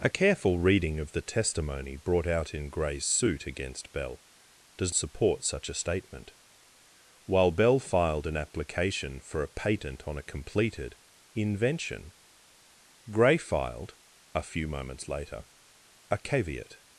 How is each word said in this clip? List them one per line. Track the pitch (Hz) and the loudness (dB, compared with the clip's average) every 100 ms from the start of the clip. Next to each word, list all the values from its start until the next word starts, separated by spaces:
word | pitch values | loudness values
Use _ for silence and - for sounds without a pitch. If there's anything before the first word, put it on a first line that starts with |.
A | 113 | 0
careful | - 196 190 98 87 | 4 4 4 2 4
reading | 90 98 82 78 | 6 6 2 -2
of | 76 | -4
the | 85 | -6
testimony | - 113 110 - 76 69 67 71 | -2 -2 0 -2 -2 -4 -6 -6
brought | - 87 | 0 2
out | 82 85 76 | 2 0 -2
in | 76 73 | -6 -6
Gray's | 82 76 71 | -2 -2 -2
suit | - - 120 73 - | -2 0 0 -2 -6
against | 67 67 64 - | -8 -10 -10 -10
Bell | - 65 62 - - - - - - | -8 -8 -10 -18 -20 -20 -20 -20 -4
does | 92 | -2
support | - 78 - 107 69 | 0 -4 2 2 4
such | - 69 - | -2 -6 -6
a | |
statement. | 78 - 92 - 64 - - - - - - - - - - | -6 -2 -4 -6 -18 -18 -20 -20 -20 -20 -20 -20 -20 -20 -18
While | - 95 92 | 2 6 6
Bell | 85 113 131 | 6 6 6
filed | - 90 85 76 | 4 2 4 2
an | 78 78 | -2 -4
application | 76 - 80 - 95 - 71 67 | -4 -6 -4 -2 0 -2 -6 -10
for | - 80 | -6 -4
a | 73 | -4
patent | - 107 107 76 64 - | -2 0 0 -2 -8 -8
on | 73 | -8
a | |
completed, | - 71 71 101 110 - 62 - - _ _ | -8 -10 -4 0 0 -2 -10 -12 -20 _ _
invention, | - 107 101 120 160 - 50 - - - - - - - - - - - | -2 0 2 2 0 -6 -8 -12 -20 -20 -20 -20 -20 -20 -20 -20 -20 -4
Gray | 107 120 156 | 4 6 6
filed, | - 78 64 60 80 - _ _ _ | 2 -2 -2 -6 -12 -16 _ _ _
a | 78 | -6
few | - 82 78 | -4 -4 -4
moments | 71 65 64 - | -4 -8 -10 -8
later, | 71 71 57 - _ - _ _ _ _ | -8 -6 -12 -14 _ -20 _ _ _ _
a | 104 | -4
caveat. | - 143 87 64 50 - _ | 0 -2 0 -6 -10 -20 _